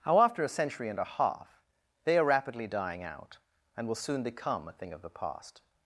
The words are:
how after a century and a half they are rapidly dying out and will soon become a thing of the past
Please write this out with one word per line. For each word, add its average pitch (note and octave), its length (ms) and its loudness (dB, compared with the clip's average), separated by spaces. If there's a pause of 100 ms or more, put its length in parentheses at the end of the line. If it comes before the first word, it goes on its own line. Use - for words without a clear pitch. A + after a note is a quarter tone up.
how E3+ 180 6
after A#3 240 6
a C#3 60 0
century C#3 400 -2
and G2+ 100 -4
a F#2 40 0
half - 440 0 (580)
they E3 120 6
are D#3+ 80 6
rapidly C3 420 2
dying F#2 360 -4
out D#2+ 340 -12 (400)
and A#2 100 -4
will A2+ 80 0
soon C#3 280 -4
become A#2 440 -4
a D#2+ 40 -12
thing F2 220 -12
of D2+ 80 -14
the E2+ 80 -12
past - 520 -8 (240)